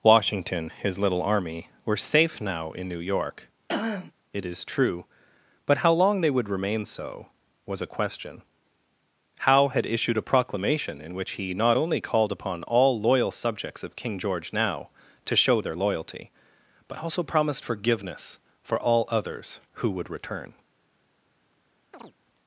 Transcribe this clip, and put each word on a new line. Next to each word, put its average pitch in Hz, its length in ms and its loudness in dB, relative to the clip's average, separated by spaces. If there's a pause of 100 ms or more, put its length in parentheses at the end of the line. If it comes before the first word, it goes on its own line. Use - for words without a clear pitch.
Washington 98 680 4 (100)
his 92 160 0
little 92 240 2
army 85 480 -2 (160)
were 107 120 0
safe - 440 2
now 85 300 -4
in 92 160 -8
New 90 100 -6
York, 87 520 -4 (840)
it 98 100 -4
is 87 220 -6
true, 95 400 0 (600)
but 143 120 4
how 165 160 4
long 190 260 4
they 165 100 2
would 120 200 0
remain 101 340 -2
so 64 440 -10 (380)
was 98 140 -6
a 90 140 -6
question. - 480 -4 (1000)
Howe 139 300 6
had 123 160 0
issued 113 320 0
a 104 40 0
proclamation 107 800 0
in 80 140 -10
which 92 180 -4
he 92 220 -4
not 117 240 4
only 151 260 0
called 110 300 2
upon 90 320 -4
all 123 360 4
loyal 113 320 2
subjects - 520 -6
of 90 120 -10
King 110 220 -6
George 90 340 -4
now 98 380 -2 (380)
to 123 80 -2
show 117 260 4
their 80 140 -4
loyalty, 90 560 -2 (560)
but - 160 -10
also 165 200 -2
promised 151 400 0
forgiveness 104 760 -2 (240)
for - 160 -2
all 117 300 2
others 92 500 -4 (140)
who - 180 -2
would 90 180 -4
return. 78 460 -8 (1900)